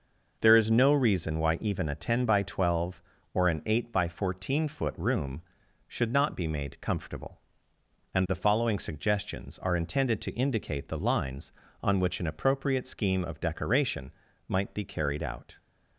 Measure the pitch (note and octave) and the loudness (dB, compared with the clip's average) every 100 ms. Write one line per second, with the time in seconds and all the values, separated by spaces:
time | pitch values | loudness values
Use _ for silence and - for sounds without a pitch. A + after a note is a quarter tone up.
0 | _ _ _ _ A2+ A2+ G#2+ A2+ C3+ D3 | _ _ _ _ 6 6 6 4 6 4
1 | B2 F#2 E2 D#2 D#2+ E2 G#2+ F#2 D#2 D2 | 4 2 0 0 0 0 -2 0 -2 -2
2 | - A#2+ A#2+ G#2 G2 - F2+ E2+ F2 - | -2 0 2 2 0 0 0 2 -2 -6
3 | _ _ _ F#2 F2+ D#2+ G#2+ A2+ A#2 F#2+ | _ _ _ 0 2 2 0 0 0 -2
4 | F2 - F#2+ F#2 - C#3+ D#3 - D2+ C#2 | -2 -2 -4 -2 -2 -2 -2 -2 -4 -2
5 | F#2+ A#2+ C#2 C#2+ - _ _ _ _ - | -2 0 -2 -6 -12 _ _ _ _ -4
6 | A2+ C3+ D3 - D#2+ D2+ C#2+ - - F2 | 0 2 0 -2 -2 -2 -4 -6 -2 -2
7 | - D2+ - - _ _ _ _ _ _ | -4 -10 -10 -16 _ _ _ _ _ _
8 | _ F#2+ F#2 F#2 G#2 G#2+ A#2 G#2 - D2+ | _ -2 0 2 2 2 0 -2 -4 -4
9 | G#2 G2+ - A#1+ - - F#2 F2 E2+ C#3 | -2 -2 -4 -10 -10 -6 0 0 0 0
10 | C3+ A2+ - A2 C#3 A#2 - C#2+ - D#2 | 0 -2 -4 -2 0 -2 -2 -6 -4 -2
11 | G#2 B2+ C#2 C2+ - - - _ G#2+ G2 | 0 0 -2 -6 -10 -16 -20 _ 0 2
12 | F2+ - E2+ - C3+ C#3 C#3+ C3 - - | 2 0 -4 0 0 0 0 -2 -2 -2
13 | G2 F#2 F2+ F2 E2+ D#2+ D#2 B2 C#3 - | 0 0 -2 -2 -4 -2 0 0 0 -4
14 | B1+ - _ _ - F#2 G2 - G2 - | -10 -16 _ _ -2 -2 0 -6 -6 -2
15 | D2 D2 D2+ A#1 - - _ _ _ | 0 0 -4 -6 -12 -20 _ _ _